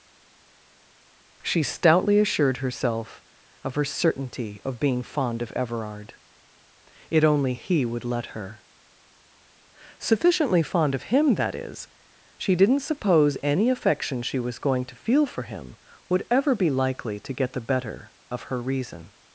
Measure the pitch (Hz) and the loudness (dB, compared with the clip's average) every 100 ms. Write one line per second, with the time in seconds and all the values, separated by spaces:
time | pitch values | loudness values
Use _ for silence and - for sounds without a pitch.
0 | _ _ _ _ _ _ _ _ _ _ | _ _ _ _ _ _ _ _ _ _
1 | _ _ _ _ - 170 151 - 165 170 | _ _ _ _ -4 -2 -2 4 6 6
2 | 208 208 208 - 139 131 131 - 127 113 | 4 4 2 2 2 2 -6 -2 -2 -2
3 | 113 - _ _ _ _ 139 147 143 - | -6 -16 _ _ _ _ -4 -2 -4 0
4 | 170 - 131 - 110 101 135 120 143 123 | 0 0 -8 -6 -8 -6 -8 -2 0 0
5 | 117 - 127 117 117 - 120 117 107 104 | -4 -4 -2 -4 -4 -4 -4 -4 -6 -10
6 | 104 - _ _ _ _ _ _ _ - | -14 -20 _ _ _ _ _ _ _ -20
7 | - 160 151 147 135 123 - 170 120 117 | 0 2 4 4 0 -2 0 0 2 -2
8 | 120 120 - 110 98 107 _ _ _ _ | -2 -4 -6 -10 -10 -12 _ _ _ _
9 | _ _ _ _ _ _ _ - - - | _ _ _ _ _ _ _ -20 -20 -12
10 | - 220 349 - 285 175 156 180 151 131 | 0 4 4 4 2 2 2 2 2 0
11 | - 254 311 160 110 73 52 - - _ | 0 2 4 2 0 -4 -10 -12 -16 _
12 | _ _ _ _ - 175 202 269 - 294 | _ _ _ _ 0 4 4 4 -2 -2
13 | 208 165 147 139 147 151 233 254 202 151 | 4 6 4 2 0 2 2 2 0 0
14 | - 127 117 131 120 120 143 127 123 - | -2 -4 -2 -2 -4 -2 0 0 -2 -6
15 | - 277 285 - 107 98 65 - - - | 0 2 2 -4 -8 -10 -12 -16 -20 -20
16 | _ 180 - 247 285 233 175 131 131 131 | _ -2 2 0 2 2 2 2 0 -2
17 | 117 104 - 127 131 - 113 131 113 65 | -6 -6 -8 -2 -2 -2 -2 -2 -2 -12
18 | - _ _ 123 - 127 120 135 123 87 | -14 _ _ -10 -4 -4 -2 -4 -4 -12
19 | 85 _ _ | -16 _ _